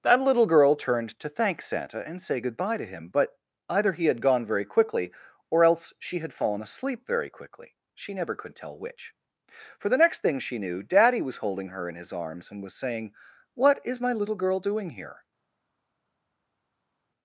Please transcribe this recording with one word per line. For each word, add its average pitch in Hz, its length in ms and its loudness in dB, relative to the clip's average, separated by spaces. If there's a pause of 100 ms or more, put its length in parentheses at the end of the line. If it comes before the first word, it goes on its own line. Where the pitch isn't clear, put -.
That 254 160 6
Little 262 260 4
Girl 151 300 8
turned 120 440 -2
to 156 100 -6
thank 202 320 -2
Santa 90 460 -6
and 175 140 -10
say 135 180 -4
goodbye 160 380 -4
to 135 80 -8
him, 87 240 -12
but 143 280 0 (320)
either 196 220 2
he 165 140 -2
had 123 160 2
gone 127 240 4
very 104 200 0
quickly, 101 460 0 (380)
or 165 140 4
else 165 360 2
she - 200 -6
had 156 140 -8
fallen 104 280 -2
asleep 254 440 -6
very 80 240 -2
quickly - 460 -18 (180)
she - 200 -12
never 175 220 -4
could - 200 -14
tell 76 220 -12
which - 360 -12 (640)
for 196 100 -4
the 240 80 2
next 330 240 4
thing 143 180 2
she 120 180 -6
knew, 95 260 -4
Daddy 220 380 4
was 135 160 -4
holding 95 320 -4
her 92 200 -6
in 85 60 -10
his 87 180 -10
arms 85 380 -8
and 101 120 -10
was 92 100 -12
saying, 117 400 -6 (400)
"What 277 300 4
is 240 160 -4
my 247 140 0
Little 208 220 -2
Girl 185 240 0
doing 202 320 -4
here? 92 340 -14 (2000)